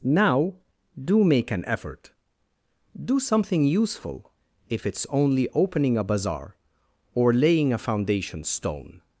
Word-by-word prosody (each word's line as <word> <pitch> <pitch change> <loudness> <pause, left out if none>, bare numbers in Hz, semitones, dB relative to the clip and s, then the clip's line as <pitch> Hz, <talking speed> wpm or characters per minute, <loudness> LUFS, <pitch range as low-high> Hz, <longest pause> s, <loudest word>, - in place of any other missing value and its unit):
Now, 165 +3 +3 0.4
do 195 +11 +3
make 140 - +3
an 90 -4 -3
effort; - - -7 0.8
do 265 +3 -1
something 215 - +1
useful, 155 - -2 0.4
if - - -5
it's - - -3
only 135 -2 +2
opening 145 -10 +1
a 105 - 0
bazaar 100 -7 -4 0.6
or 120 -1 +3
laying 150 +2 +4
a 120 - 0
foundation 105 - -3
stone." 75 -2 -5
135 Hz, 125 wpm, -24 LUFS, 105-180 Hz, 0.8 s, laying